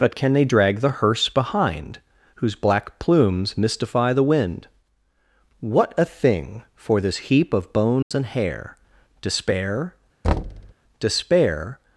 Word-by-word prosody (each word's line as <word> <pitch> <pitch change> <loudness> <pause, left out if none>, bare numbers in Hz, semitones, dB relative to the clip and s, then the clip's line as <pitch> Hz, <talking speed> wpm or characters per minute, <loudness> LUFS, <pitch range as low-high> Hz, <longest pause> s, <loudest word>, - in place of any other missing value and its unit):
But - - +3
can 135 -1 +1
they 145 0 +5
drag 100 -5 +3
the 140 +2 0
hearse 110 +1 +2
behind, - - -2 0.4
Whose 115 -4 -3
black 105 -1 -1
plumes 105 - +2
mystify 120 +3 0
the 135 +1 +3
wind? 135 - 0 0.9
What - - +1
a - - +4
thing 110 +3 -2
for 110 -3 -1
this 95 -3 -4
heap 145 +5 +3
of 90 -1 -2
bones 120 +7 0
and 135 -1 -1
hair! 115 - -5 0.4
Despair, 100 - -3 1.0
despair - - +1
115 Hz, 125 wpm, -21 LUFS, 100-135 Hz, 1.0 s, they